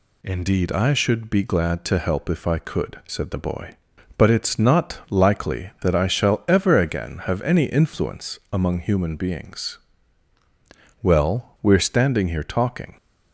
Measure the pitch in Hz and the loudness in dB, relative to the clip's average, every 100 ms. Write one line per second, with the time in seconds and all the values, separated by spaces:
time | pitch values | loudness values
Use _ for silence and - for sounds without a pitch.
0 | _ _ - 90 87 95 87 90 123 139 | _ _ -6 -4 0 0 0 0 0 0
1 | - 117 110 101 98 90 85 85 - 90 | 0 -2 0 -2 0 0 0 -4 -2 -2
2 | 87 76 - 82 87 82 - 92 - - | 0 -2 -2 -4 -2 -4 -2 -4 -4 -10
3 | - - 78 - 80 69 - - _ _ | -14 -8 -6 -6 -6 -8 -10 -18 _ _
4 | _ - 110 113 - - 113 165 - - | _ 2 4 4 0 2 4 4 0 -16
5 | - 98 95 101 - 62 95 _ 92 87 | -2 4 4 2 -4 -6 -8 _ 0 2
6 | 98 - 101 104 - 190 190 127 85 71 | 0 2 2 0 2 2 4 2 2 -4
7 | 58 78 - 92 - 175 139 143 156 - | -10 -10 -4 -4 0 0 2 2 2 0
8 | 60 50 - - _ 98 92 87 95 101 | -6 -6 -14 -16 _ -2 0 0 0 0
9 | 85 78 90 85 - - - - _ _ | -2 -4 -4 -6 -10 -12 -12 -12 _ _
10 | _ _ _ _ _ _ _ - _ _ | _ _ _ _ _ _ _ -20 _ _
11 | 101 80 73 120 - _ 104 95 - 123 | 2 4 4 -2 -6 _ 4 4 4 0
12 | 135 117 90 82 - - 123 - - - | 2 2 0 -2 -4 -2 -2 -4 -14 -16
13 | _ _ _ | _ _ _